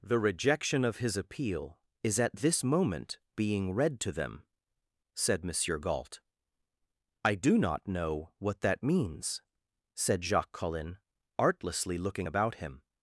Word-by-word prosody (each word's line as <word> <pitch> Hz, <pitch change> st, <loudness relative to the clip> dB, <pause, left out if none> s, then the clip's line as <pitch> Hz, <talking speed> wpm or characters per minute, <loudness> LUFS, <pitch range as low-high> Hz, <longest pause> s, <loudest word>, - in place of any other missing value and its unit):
"The 120 Hz, -1 st, +2 dB
rejection 130 Hz, -, +3 dB
of 115 Hz, -3 st, +1 dB
his 120 Hz, -3 st, 0 dB
appeal 100 Hz, -1 st, -5 dB, 0.2 s
is 110 Hz, 0 st, +2 dB
at 120 Hz, -, +2 dB
this 155 Hz, +2 st, +4 dB
moment 155 Hz, +7 st, +1 dB, 0.2 s
being 105 Hz, -3 st, 0 dB
read 140 Hz, -, +2 dB
to -, -, -1 dB
them," 75 Hz, -6 st, -6 dB, 0.7 s
said -, -, +2 dB
Monsieur -, -, +1 dB
Gault. -, -, -4 dB, 1.0 s
"I 100 Hz, -, +5 dB
do 100 Hz, -, +5 dB
not 205 Hz, -, +1 dB
know 80 Hz, -4 st, -3 dB
what 100 Hz, 0 st, -3 dB
that 95 Hz, -2 st, +2 dB
means," 135 Hz, -, 0 dB, 0.5 s
said 90 Hz, -3 st, +2 dB
Jacques 85 Hz, -, +2 dB
Collin, 80 Hz, +1 st, -5 dB, 0.4 s
artlessly 90 Hz, -1 st, +1 dB
looking 95 Hz, 0 st, -3 dB
about 105 Hz, +7 st, +1 dB
him. 70 Hz, -1 st, -11 dB
100 Hz, 140 wpm, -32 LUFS, 90-125 Hz, 1.0 s, I